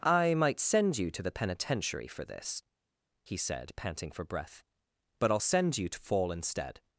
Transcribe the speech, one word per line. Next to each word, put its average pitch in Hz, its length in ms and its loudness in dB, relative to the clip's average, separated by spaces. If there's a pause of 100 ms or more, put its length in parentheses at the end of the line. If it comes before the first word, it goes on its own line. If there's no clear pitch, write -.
"I 170 300 6
might 156 260 4
send 202 380 2
you 87 140 0
to - 120 -8
the 90 80 -2
penitentiary 92 760 -2
for - 180 -10
this," - 380 -10 (600)
he 101 120 -6
said, 64 400 -6
panting 87 360 -6
for 87 120 -6
breath, 76 380 -8 (560)
"but 110 140 4
I'll 107 80 4
send 180 400 2
you 87 100 -2
to - 100 -8
fall 92 320 0
instead. 82 500 -6 (180)